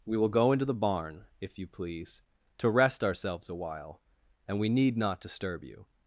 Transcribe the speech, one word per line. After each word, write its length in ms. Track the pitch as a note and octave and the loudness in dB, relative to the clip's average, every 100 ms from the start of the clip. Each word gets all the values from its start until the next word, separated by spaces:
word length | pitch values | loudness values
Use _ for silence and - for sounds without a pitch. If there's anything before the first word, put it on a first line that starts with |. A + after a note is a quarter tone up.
We 120 | - A2 | -2 2
will 120 | A2 | 4
go 220 | A2 B2 | 6 6
into 140 | C3+ | 4
the 80 | C3+ | 2
barn, 520 | A#2 G#2 F#2 D#2+ D#2 - _ | 2 2 2 -4 -12 -20 _
if 200 | F#2+ - | -12 -10
you 80 | F2+ | -12
please, 540 | - F2 E2 F2 - _ _ _ - | -8 -6 -6 -10 -16 _ _ _ -2
to 120 | A#2 | 2
rest 340 | A2+ C3 - | 4 4 2
ourselves 460 | G#2 F2+ G2 F2 - | -2 -2 -6 -8 -8
a 60 | F2 | -8
while, 440 | E2+ D#2 D#2 - _ _ _ _ - | -6 -8 -10 -16 _ _ _ _ -6
and 120 | G2+ | -2
we 100 | G#2+ | 2
need 260 | B2 C3+ A2+ | 4 2 2
not 240 | G#2 F2+ | -2 -4
disturb 460 | - - F#2+ E2+ | -10 -8 -6 -6
you. 240 | A#1 - - _ | -12 -18 -20 _